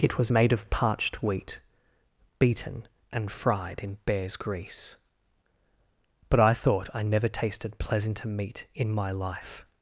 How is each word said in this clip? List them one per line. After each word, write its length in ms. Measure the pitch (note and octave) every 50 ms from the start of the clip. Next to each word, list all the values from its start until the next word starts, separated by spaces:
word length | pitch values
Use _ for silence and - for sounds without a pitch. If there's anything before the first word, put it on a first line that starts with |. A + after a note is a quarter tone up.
It 160 | D#3 - -
was 140 | - A#2+ -
made 240 | A#2+ A2+ A#2 A#2+ B2+
of 160 | G#2 - -
parched 520 | - - B2+ A2 G#2+ - - - - -
wheat, 380 | - G#2+ G2 F#2 - - - - _ _ _ _ _ _ _ _ _ _ _ _ _ _ _ _
beaten, 480 | C3 B2 A2+ - - - G2 G#2+ A2+ - _ _ _ _
and 180 | - A#2+ A2 G#2
fried 520 | - - - B2+ G#2+ F#2+ F2+ F2 - - -
in 140 | G2 G2 - _
bear's 320 | - G#2 G2 F#2 F#2+ -
grease, 600 | - - A2 G2+ F2 E2+ - - - - - - _ _ _ _ _ _ _ _ _ _ _ _ _ _ _ _ _ _ _ _ _ _ _ _ _ _ _
but 100 | - A#2+
I 140 | A2 A2 A#2
thought 340 | - - A#2+ G#2 F#2 F#2+ - -
I 80 | A2+
never 260 | G#2 G#2 G#2+ G#2+ A2+
tasted 520 | A2 - - - G#2+ - - - G#2 G#2 _
pleasanter 480 | - - A2 G#2+ G#2 A2 G#2 - -
meat 400 | A2+ G#2 G#2 G2+ G2 - - - _ _
in 160 | - B2 G#2+
my 180 | A2 G#2+ G2 F#2+
life. 560 | F#2+ F#2+ F#2+ F#2 F2+ - - - - - - _ _ _